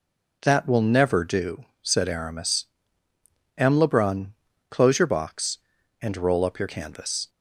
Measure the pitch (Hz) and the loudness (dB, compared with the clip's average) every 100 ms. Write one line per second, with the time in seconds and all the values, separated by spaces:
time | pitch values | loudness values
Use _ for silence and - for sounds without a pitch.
0 | _ _ _ _ 143 139 - 120 110 123 | _ _ _ _ 2 2 4 2 4 4
1 | 139 90 85 98 90 80 - _ - - | 4 2 0 -2 -4 -10 -16 _ -4 -2
2 | 90 82 80 82 85 - - _ _ _ | -2 -4 -6 -8 -4 -6 -6 _ _ _
3 | _ _ _ _ _ - 135 147 156 123 | _ _ _ _ _ -2 2 4 2 2
4 | 101 98 98 - _ _ _ - 127 131 | 0 -2 -8 -16 _ _ _ 2 4 4
5 | 160 80 78 - - - _ _ _ _ | 0 0 -4 -8 -10 -10 _ _ _ _
6 | 113 92 90 87 90 - 98 - 78 - | -8 -2 0 2 0 -4 -8 -8 -12 -12
7 | - - - _ | -8 -8 -10 _